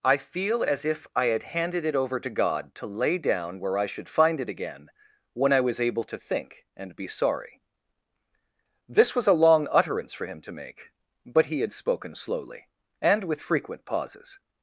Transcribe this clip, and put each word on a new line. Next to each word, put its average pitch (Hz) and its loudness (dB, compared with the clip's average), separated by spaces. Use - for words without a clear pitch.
I 135 4
feel 202 -4
as 139 0
if 151 -2
I 127 2
had 113 2
handed 170 -4
it 151 0
over 131 0
to 127 -6
God 82 0
to 123 -8
lay 123 0
down 92 -2
where 95 -2
I 101 2
should 101 -10
find 160 4
it 127 -4
again 78 -8
when 139 4
I 131 6
was 120 0
able 117 0
to - -8
think - -8
and 95 -12
be 95 -8
sorry." - -2
This 180 4
was 220 2
a 202 6
long 160 6
utterance 139 2
for 90 -8
him 85 -10
to 98 -12
make, 71 -14
but 127 2
he 143 -4
had 107 -2
spoken 87 -2
slowly, 67 -8
and 196 0
with 160 -4
frequent - -4
pauses. - -6